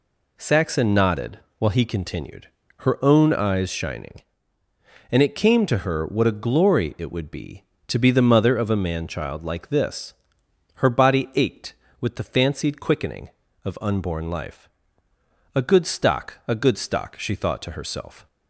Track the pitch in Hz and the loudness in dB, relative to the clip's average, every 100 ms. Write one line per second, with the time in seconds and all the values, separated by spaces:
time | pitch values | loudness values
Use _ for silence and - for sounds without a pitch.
0 | _ _ _ _ - 151 160 - 113 101 | _ _ _ _ 0 0 0 0 2 4
1 | 95 76 58 - _ _ 107 117 117 104 | 2 0 -6 -14 _ _ 0 2 0 -2
2 | 87 87 67 - - _ _ _ - - | -4 -8 -8 -14 -20 _ _ _ -4 0
3 | 139 151 156 - 104 95 92 - 76 57 | 4 6 6 2 0 0 -2 -4 -8 -8
4 | 50 - _ _ _ _ _ _ _ - | -12 -20 _ _ _ _ _ _ _ -20
5 | _ 123 143 - 214 233 202 104 90 80 | _ 2 2 2 4 4 2 -2 -2 -4
6 | 80 107 113 104 117 135 196 156 78 - | -4 0 0 0 -2 2 4 2 -2 -6
7 | 80 85 76 71 50 - _ _ - 120 | -8 -8 -10 -12 -14 -16 _ _ -6 2
8 | 127 127 123 113 113 117 110 110 90 85 | 4 4 6 6 4 0 0 0 0 -4
9 | 82 - 73 76 80 85 - 143 110 - | -6 -8 -6 -6 -6 -8 -4 -2 -2 -8
10 | - _ _ _ _ _ _ - 131 120 | -16 _ _ _ _ _ _ -2 0 4
11 | 131 135 - - 113 - - _ _ _ | 4 2 -2 -2 -2 -4 -20 _ _ _
12 | 120 - - 131 135 143 147 143 - 156 | -6 -6 -2 2 2 0 -4 -4 -2 -2
13 | 87 50 - _ _ _ 98 90 107 98 | -2 -8 -16 _ _ _ -10 -6 -2 -2
14 | 90 80 82 85 52 - _ _ _ _ | -2 -6 -4 -6 -8 -16 _ _ _ _
15 | _ _ _ _ _ 135 123 190 - - | _ _ _ _ _ -6 4 2 2 -2
16 | 120 67 - - - 113 135 - - 92 | 0 0 -8 -14 -6 0 2 0 -4 -6
17 | - - - 101 90 62 - 78 69 - | -6 -12 -8 -4 -4 -4 -8 -10 -10 -12
18 | - - _ _ | -14 -20 _ _